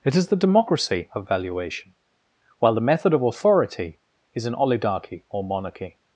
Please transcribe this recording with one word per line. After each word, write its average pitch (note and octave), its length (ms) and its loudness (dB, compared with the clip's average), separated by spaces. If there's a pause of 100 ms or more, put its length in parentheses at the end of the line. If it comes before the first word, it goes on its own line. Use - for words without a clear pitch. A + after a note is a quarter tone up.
It C3+ 120 0
is F3+ 140 2
the G#3 60 2
democracy F#3+ 760 0
of G2 140 -8
valuation, F2+ 640 -6 (640)
while A2+ 160 4
the A2 80 0
method D#3 320 2
of C#3+ 80 2
authority A#2+ 800 0 (340)
is A#2 140 -6
an A#2 80 -4
oligarchy A2 760 -2
or G2+ 140 -6
monarchy. F#2+ 540 -8 (180)